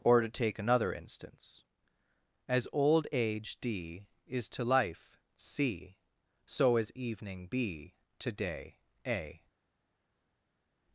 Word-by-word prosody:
Or 120 0 +8
to 115 - -2
take 115 -1 -1
another 120 +3 +3
instance: - - -11 0.9
As 125 -1 +2
old 150 +2 +5
age 110 -4 -1
D, 95 -4 -5 0.2
is 125 -3 -2
to 125 - -4
life 125 -8 +1 0.2
(C), 95 - -1 0.5
so 125 -3 +6
is 110 -1 +2
evening 105 -7 -7
B, 100 - -4 0.2
to - - -3
day - - -6 0.3
(A). - - -4
115 Hz, 110 wpm, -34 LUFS, 100-125 Hz, 0.9 s, Or